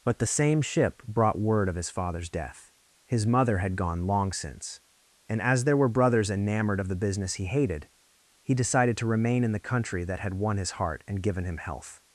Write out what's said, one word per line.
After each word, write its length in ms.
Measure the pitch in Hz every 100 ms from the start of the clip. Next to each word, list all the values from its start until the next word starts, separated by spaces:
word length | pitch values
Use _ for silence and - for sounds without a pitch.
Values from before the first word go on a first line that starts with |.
But 160 | - -
the 60 |
same 380 | 113 - 147 156
ship 400 | 139 - 113 - -
brought 300 | 110 110 90
word 300 | 107 107 95
of 80 | 87
his 140 | 85
father's 400 | - 90 85 85
death 420 | 85 67 - - _ _ _ _
his 200 | 120 107
mother 320 | 123 120 98
had 180 | 98 92
gone 300 | 90 85 92
long 260 | 101 95
since 520 | - 78 64 - - _ _ _ _ -
and 120 | 110
as 220 | 117 127
there 120 | 131 143
were 120 | 135
brothers 420 | 117 127 117 104
enamored 500 | 98 104 107 107 98
of 100 | 92
the 80 | 90
business 400 | 104 98 92 -
he 100 | 90
hated, 420 | 135 127 78 - _ _ _ _ _
he 100 | -
decided 420 | 127 120 131 123 113
to 80 | 113
remain 380 | 110 117 123
in 80 | 120
the 80 | 104
country 440 | - 123 110 92
that 160 | 87 90
had 160 | 104 95
won 220 | 107 98
his 140 | 90
heart 320 | - 90 73 -
and 160 | 98
given 220 | 101 92 90
him 120 | 80
health. 440 | - 65 - - _